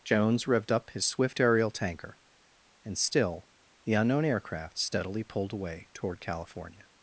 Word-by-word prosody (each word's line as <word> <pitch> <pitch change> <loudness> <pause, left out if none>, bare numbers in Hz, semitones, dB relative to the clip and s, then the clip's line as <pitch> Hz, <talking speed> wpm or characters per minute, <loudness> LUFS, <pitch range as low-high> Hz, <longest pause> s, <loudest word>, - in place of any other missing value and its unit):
Jones 110 +2 +3
revved 120 -3 +2
up 115 +1 +1
his 95 - -1
swift 130 +5 +2
aerial 115 -3 +5
tanker 95 -7 -6 0.7
and - - -8
still - - +1 0.4
the 110 - 0
unknown 125 +8 +3
aircraft 105 - -3
steadily 105 +4 -1
pulled 100 -1 -5
away 95 -6 -8
toward - - -7
California. - - -10
110 Hz, 145 wpm, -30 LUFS, 100-120 Hz, 0.7 s, aerial